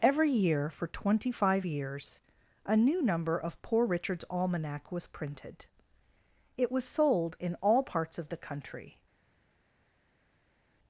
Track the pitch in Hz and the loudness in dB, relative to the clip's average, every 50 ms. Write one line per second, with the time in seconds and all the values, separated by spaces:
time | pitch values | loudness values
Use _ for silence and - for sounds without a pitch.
0 | - 262 277 302 320 302 269 220 190 170 156 143 143 156 - - 175 160 - - | 6 6 6 6 2 4 4 4 4 4 2 2 0 -4 -4 -6 -8 -8 -6 -2
1 | - 202 214 214 - 254 240 - 208 190 190 196 185 180 151 143 139 135 139 143 | 2 2 2 2 0 -4 -2 2 2 2 2 2 0 -2 -4 -4 -4 -6 -8 -10
2 | - - - - _ _ _ _ _ _ _ _ _ - 220 214 226 262 330 370 | -12 -14 -16 -18 _ _ _ _ _ _ _ _ _ 2 4 4 4 4 4 2
3 | 311 214 170 165 165 160 160 - - 170 - _ - - 226 226 240 220 180 170 | 2 2 0 0 0 -2 -2 -2 -2 -6 -8 _ -6 0 2 2 2 2 0 -2
4 | - - 185 170 - - - 180 185 185 175 165 156 147 143 147 _ - 175 175 | -2 -4 -6 -6 -6 -6 -4 -2 0 0 0 -2 -2 -4 -6 -8 _ -6 -8 -8
5 | - - - - 151 143 147 - - - - - - _ _ _ _ _ _ _ | -8 -10 -10 -8 -8 -8 -8 -10 -12 -16 -16 -16 -20 _ _ _ _ _ _ _
6 | _ _ _ _ _ _ _ _ _ _ _ - 254 - 247 262 247 - - - | _ _ _ _ _ _ _ _ _ _ _ -2 -2 0 0 -4 -4 -2 2 2
7 | 302 294 233 175 165 170 165 _ 180 175 170 - - 202 226 254 262 - - 165 | 4 4 4 2 0 -2 -4 _ -6 -6 -4 0 2 4 4 4 2 0 -2 -2
8 | 160 - - - 156 - 165 - - - 143 147 - - - 127 - 147 - _ | -2 -2 -6 -10 -8 -8 -10 -10 -8 -8 -8 -8 -8 -10 -12 -12 -12 -14 -20 _
9 | _ _ _ _ _ _ _ _ _ _ _ _ _ _ _ _ _ _ _ _ | _ _ _ _ _ _ _ _ _ _ _ _ _ _ _ _ _ _ _ _
10 | _ _ _ _ _ _ _ _ _ _ _ _ _ _ _ _ _ | _ _ _ _ _ _ _ _ _ _ _ _ _ _ _ _ _